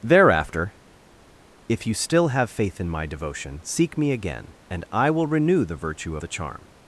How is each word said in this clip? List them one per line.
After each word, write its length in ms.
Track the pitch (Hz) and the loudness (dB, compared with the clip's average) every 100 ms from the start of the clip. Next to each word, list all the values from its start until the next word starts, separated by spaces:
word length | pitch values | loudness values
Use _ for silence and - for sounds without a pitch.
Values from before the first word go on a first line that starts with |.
Thereafter, 720 | 113 196 175 80 78 80 90 - - - - - - - - - - | 6 8 8 6 0 -4 -4 -6 -20 -20 -20 -20 -20 -20 -20 -20 -4
if 180 | 113 117 | -4 -2
you 60 | |
still 360 | 110 - 165 170 | -4 2 2 4
have 200 | 131 120 | 2 0
faith 320 | - 104 - | 0 -2 -2
in 80 | 87 | -4
my 160 | 80 | -4
devotion, 560 | 78 78 78 71 - 73 | -4 -6 -8 -8 -12 -12
seek 340 | - - 170 - | -8 0 0 0
me 140 | 147 | -2
again, 420 | 127 98 60 - - - | -2 -4 -8 -14 -20 -10
and 140 | 87 - | -10 -4
I 200 | 107 139 | 0 2
will 160 | 160 156 | 2 0
renew 360 | 156 151 185 | 2 2 2
the 140 | 90 80 | 0 -4
virtue 400 | 78 78 82 78 | -6 -6 -6 -6
the 80 | 73 | -6
charm.' 420 | - 76 - - - | -8 -8 -10 -20 -20